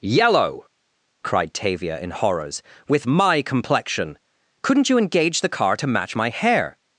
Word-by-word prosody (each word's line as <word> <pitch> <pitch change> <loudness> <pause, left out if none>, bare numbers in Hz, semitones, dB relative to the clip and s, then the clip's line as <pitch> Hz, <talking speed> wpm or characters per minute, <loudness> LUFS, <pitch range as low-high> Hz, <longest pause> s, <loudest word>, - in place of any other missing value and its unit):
"Yellow!" - - +3 0.6
cried - - -1
Tavia 85 -3 -4
in 90 0 -9
horrors. 75 -3 -3 0.3
"With 145 +1 +1
my 160 +3 +4
complexion! 120 - -2 0.4
Couldn't 275 -1 +3
you 255 - +4
engage 170 -7 +2
the 185 - 0
car - - 0
to 145 - -4
match 105 -5 -2
my 110 +1 0
hair?" 230 - 0
145 Hz, 145 wpm, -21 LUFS, -, 0.6 s, my